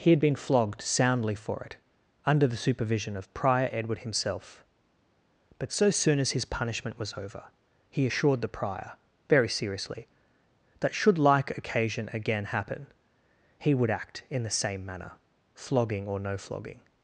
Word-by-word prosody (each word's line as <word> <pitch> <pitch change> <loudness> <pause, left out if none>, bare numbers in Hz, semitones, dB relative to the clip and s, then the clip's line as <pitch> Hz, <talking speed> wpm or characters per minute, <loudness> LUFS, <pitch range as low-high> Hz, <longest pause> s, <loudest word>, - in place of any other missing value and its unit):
He 170 - +5
had 170 -2 +8
been 145 -4 +3
flogged 115 -6 +2
soundly 125 -4 +2
for 110 +2 -7
it - - -15 0.5
under 145 0 +5
the 120 -3 -5
supervision 110 -5 -1
of 95 0 -10
Prior 130 -1 +3
Edward 115 -1 -3
himself; 110 -5 -4 0.9
but - - -6
so 205 -1 +5
soon 155 -4 +4
as 135 -3 +2
his 130 - -1
punishment 115 -1 -5
was 105 -2 -6
over, 100 -1 -12 0.4
he 135 -2 0
assured 135 +2 +3
the 110 - -3
prior - - -7 0.3
very - - +6
seriously 100 -1 -4 0.7
that - - 0
should 210 -6 +5
like 140 -2 +5
occasion 115 -1 -2
again 110 -2 -2
happen 135 +6 -5 0.7
he 150 - +3
would 125 -3 +2
act 105 - -5
in 130 -4 -2
the 110 - -5
same 95 -1 -1
manner, 95 -1 -12 0.4
flogging 110 -6 -1
or 100 0 -3
no 100 0 -5
flogging. 95 - -11
115 Hz, 160 wpm, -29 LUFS, 105-135 Hz, 0.9 s, had